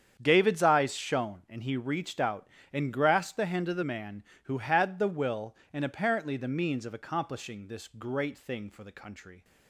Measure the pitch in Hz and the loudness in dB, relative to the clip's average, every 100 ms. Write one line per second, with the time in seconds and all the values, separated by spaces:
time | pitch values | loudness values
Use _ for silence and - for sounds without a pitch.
0 | _ _ 127 175 196 165 170 151 139 - | _ _ 6 8 6 4 6 6 4 -4
1 | - 139 113 95 _ 113 120 131 120 156 | -2 0 0 -6 _ -8 -4 -2 -2 -4
2 | 175 - 120 101 _ - - 143 143 120 | -4 0 0 0 _ -20 -8 -2 -2 4
3 | 151 180 175 - 190 180 175 180 156 117 | 6 6 2 -4 -2 0 -2 -2 -2 -4
4 | 104 101 - - - 135 113 165 190 185 | -8 -12 -16 -18 -6 -4 2 4 4 0
5 | 208 160 135 110 110 _ _ 147 143 - | -2 0 -2 -2 -6 _ _ -4 -4 -2
6 | 214 226 151 135 123 147 170 131 113 110 | -2 0 -2 -4 -2 -2 0 -2 -4 -10
7 | - 165 - - - 107 98 110 - 113 | -4 -4 -4 -8 -10 -12 -12 -14 -14 -10
8 | 117 135 147 - - 120 101 - 101 - | -4 -2 -4 -6 -10 -8 -8 -14 -18 -16
9 | 107 98 92 90 _ _ | -16 -16 -18 -20 _ _